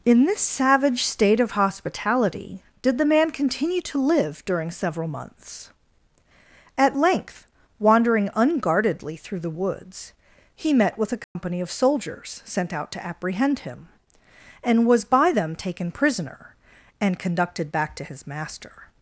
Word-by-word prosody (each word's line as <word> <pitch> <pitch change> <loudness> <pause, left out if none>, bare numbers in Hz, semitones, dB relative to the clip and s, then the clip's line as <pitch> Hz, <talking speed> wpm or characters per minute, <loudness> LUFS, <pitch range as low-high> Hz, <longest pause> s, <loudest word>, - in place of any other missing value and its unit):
In 240 +2 +7
this 400 +6 0
savage 270 -1 +3
state 215 +1 +3
of 240 -2 +2
hospitality 200 0 -1 0.2
did 260 -1 +1
the 305 - +2
man 310 +1 +4
continue 300 +4 -2
to 280 -5 -3
live 265 - +1
during 170 -3 -2
several 165 -2 -5
months. 150 -4 -12 1.1
At 275 +1 +3
length, 340 +6 0 0.3
wandering 220 -1 +4
unguardedly 220 - +1
through 180 +4 -9
the 170 0 -5
woods, 185 +2 -7 0.4
he 315 -2 -1
met 210 -8 +3
with 220 +1 -2
a - - -2
company 180 -3 -8
of 180 - -6
soldiers 260 +8 -2
sent 180 -3 -4
out 150 - -6
to - - -9
apprehend 190 +11 -1
him, - - -14 0.7
and 235 -1 +4
was 240 -3 +5
by 265 +9 +5
them 160 - -1
taken 175 0 -7
prisoner 290 +3 -2 0.5
and 190 -3 +1
conducted 175 -3 -3
back 155 -1 -2
to 140 - -10
his 140 -2 -15
master. 150 +2 -11
210 Hz, 145 wpm, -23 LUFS, 175-265 Hz, 1.1 s, In